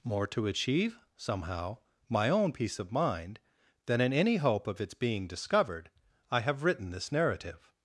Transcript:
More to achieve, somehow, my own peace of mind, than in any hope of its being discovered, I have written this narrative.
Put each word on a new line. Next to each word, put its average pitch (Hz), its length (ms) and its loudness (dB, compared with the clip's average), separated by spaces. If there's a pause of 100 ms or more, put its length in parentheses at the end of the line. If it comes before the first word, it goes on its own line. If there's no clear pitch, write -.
More 101 240 -2
to 107 200 -2
achieve, 156 500 0 (180)
somehow, 90 640 -4 (320)
my 110 200 4
own 196 240 4
peace - 260 -4
of 95 140 -8
mind, 110 460 -2 (480)
than 120 140 2
in 127 120 4
any 208 240 4
hope 127 300 2
of 101 140 -4
its 101 140 -4
being 107 320 -2
discovered, 87 640 -2 (400)
I 123 100 2
have 139 240 -2
written 135 260 0
this 90 220 -8
narrative. 143 600 -4 (120)